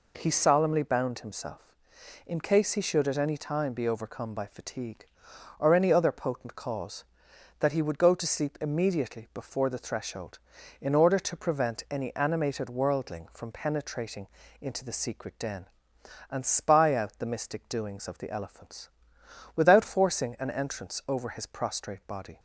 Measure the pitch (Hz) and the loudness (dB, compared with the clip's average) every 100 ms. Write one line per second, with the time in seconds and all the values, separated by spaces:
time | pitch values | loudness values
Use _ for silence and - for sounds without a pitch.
0 | _ - 165 - 160 147 156 156 139 123 | _ -4 -2 2 4 4 4 0 0 0
1 | 127 117 110 - - - _ _ _ - | 0 -6 -12 -10 -12 -14 _ _ _ -20
2 | - - - 165 - 202 208 - 185 156 | -20 -20 -8 -6 4 4 4 -2 0 2
3 | 139 139 147 151 - 151 147 120 117 110 | 2 0 -2 -2 -4 -2 -2 -2 -2 -2
4 | 110 - 113 107 101 - - - 120 - | -6 -8 -8 -6 -8 -10 -12 -8 -10 -10
5 | - _ - - - - 156 175 190 170 | -20 _ -20 -20 -20 0 4 6 6 4
6 | 165 - 135 123 120 - 135 110 92 - | 4 0 -6 -6 -10 -10 -6 -6 -6 -12
7 | _ _ _ - - _ 151 156 151 147 | _ _ _ -20 -20 _ 0 2 -2 4
8 | 175 180 165 - 147 - 151 151 190 175 | 4 4 -2 -2 -4 -4 -4 0 0 0
9 | 120 117 104 - - 135 135 123 - 113 | -4 -8 -12 -14 -8 -2 0 -2 -6 -6
10 | - 95 85 - _ - - - 143 147 | -6 -10 -12 -16 _ -20 -20 -8 0 6
11 | 170 185 - - - 143 120 113 - 143 | 6 4 -2 -4 -4 0 -2 -2 -8 -6
12 | 131 - 143 165 147 135 131 123 139 139 | -4 -2 0 0 -2 -2 -6 -2 0 0
13 | 127 82 80 - 117 - 151 151 - - | -4 -10 -12 -12 -12 -6 -4 -4 -4 -8
14 | 113 - 98 - - - 143 - 127 - | -8 -10 -14 -20 -20 -10 -10 -8 -10 -6
15 | - 110 98 _ 113 98 98 _ _ _ | -6 -6 -12 _ -6 -6 -10 _ _ _
16 | - - - 135 131 - - 156 160 127 | -20 -20 -10 -6 -2 -2 6 6 8 4
17 | 104 _ 117 117 - 110 _ 117 107 101 | 0 _ -6 -6 -6 -10 _ -4 -4 -8
18 | - - - 107 98 - - - - _ | -10 -10 -8 -6 -8 -14 -20 -20 -20 _
19 | _ _ - - - - 160 208 - - | _ _ -20 -20 -10 4 8 8 8 2
20 | 190 - 123 120 131 - 139 - 92 - | 2 2 -6 -4 -4 -2 -4 -6 -10 -10
21 | - 135 120 - - - 110 - - 95 | -4 -4 -4 -8 -12 -4 -4 -4 -10 -12
22 | - 101 92 82 | -10 -10 -10 -16